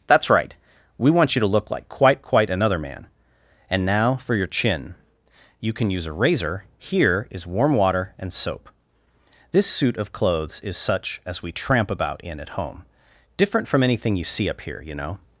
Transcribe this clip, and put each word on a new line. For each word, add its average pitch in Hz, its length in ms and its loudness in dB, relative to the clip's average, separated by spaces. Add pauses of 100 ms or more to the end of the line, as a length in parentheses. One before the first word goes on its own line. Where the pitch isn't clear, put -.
"That's - 220 4
right; 87 260 4 (420)
we 131 140 4
want 165 240 4
you 131 60 2
to 107 60 2
look 101 220 0
like - 180 -8
quite 135 360 4
quite 110 260 2
another 95 300 0
man. 71 260 -10 (640)
And 92 160 0
now 107 300 2
for 127 180 -6
your 95 140 0
chin. 85 480 -2 (640)
You 110 140 -4
can 110 180 0
use 87 160 -4
a 78 60 -6
razor; 98 520 -2 (140)
here 110 500 0
is 87 160 -10
warm 113 300 0
water 92 420 2
and 92 160 -6
soap. - 360 -6 (840)
This 202 160 4
suit - 300 2
of 101 140 -6
clothes 82 500 0
is 95 140 -6
such - 480 -2
as - 200 -8
we 85 80 -8
tramp 117 400 0
about 76 320 -4
in 80 160 -10
at - 180 -10
home, 90 260 -8 (540)
different 214 300 0
from 135 160 2
anything 120 320 2
you 87 80 -2
see 92 260 0
up - 120 -8
here, 64 200 -10
you 76 140 -12
know. 73 240 -8 (220)